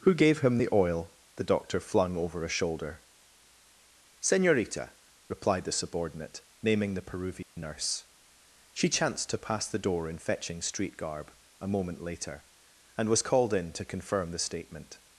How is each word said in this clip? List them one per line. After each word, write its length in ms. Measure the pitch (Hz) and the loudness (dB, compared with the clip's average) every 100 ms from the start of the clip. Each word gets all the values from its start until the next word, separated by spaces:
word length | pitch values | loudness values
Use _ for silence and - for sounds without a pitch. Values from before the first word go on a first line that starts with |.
Who 120 | 190 | 6
gave 240 | 165 156 151 | 8 6 6
him 180 | 131 | 4
the 140 | 120 123 | 4 4
oil?" 420 | 104 87 85 85 - - | 4 4 2 -4 -14 -20
the 80 | - | -8
doctor 380 | 92 92 - 92 | 2 2 2 -4
flung 340 | - 107 92 | 2 2 4
over 300 | 90 85 85 | 0 -2 -4
a 40 | 82 | -4
shoulder." 540 | - 85 80 78 80 - _ _ _ - _ _ _ _ _ _ _ | -2 -2 -2 -8 -12 -20 _ _ _ -20 _ _ _ _ _ _ _
Senorita," 720 | - 190 185 139 95 - 58 - - _ _ | 2 4 6 4 2 -4 -10 -14 -20 _ _
replied 360 | - 110 92 | 0 2 2
the 80 | 82 | 0
subordinate, 680 | - 85 87 82 78 73 - - _ | -4 -2 -2 -4 -6 -12 -14 -20 _
naming 320 | 110 107 101 | 2 2 0
the 60 | 95 | -4
Peruvian 600 | - 92 92 90 - - | -6 -6 -6 -8 -12 -10
nurse. 460 | 78 76 - - - _ _ _ _ - _ | -10 -6 -6 -6 -10 _ _ _ _ -20 _
She 160 | - 180 | -2 0
chanced 420 | - 156 - - | 2 0 -2 -4
to 80 | 107 | -6
pass 280 | - 107 - | -2 -4 -2
the 120 | 107 | -2
door 280 | 98 87 80 | 0 0 -2
in 120 | 82 | -6
fetching 460 | - 101 - 85 | -4 -4 -4 -6
street 340 | - - 95 - | -6 -4 -6 -4
garb 360 | 82 76 76 - _ _ | -8 -8 -12 -20 _ _
a 80 | 98 | -2
moment 340 | 101 90 76 | -2 -2 -6
later, 420 | 85 85 - 73 - _ _ _ - - | -8 -8 -10 -12 -16 _ _ _ -12 -4
and 120 | 110 | 2
was 140 | 113 | 2
called 320 | - 131 120 | 4 2 4
in 180 | 101 85 | 0 -2
to 100 | - | -8
confirm 480 | 101 95 - 101 85 | -8 -8 -2 -2 -2
the 60 | 85 | -6
statement. 600 | - 85 - 80 - - - | -6 -6 -10 -14 -16 -20 -20